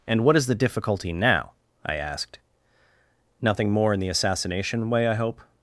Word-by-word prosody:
"And 115 0 +2
what 155 +4 +7
is 150 -5 +4
the 125 - +1
difficulty 105 -7 -2
now?" 85 - +2 0.3
I 75 - -2
asked. 75 0 -7 1.0
"Nothing 105 - +1
more 105 0 +3
in 100 - -1
the 95 - -3
assassination 95 +5 -1
way, 115 -1 +2
I 110 - +1
hope?" 115 +1 -4
110 Hz, 170 wpm, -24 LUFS, 95-115 Hz, 1.0 s, what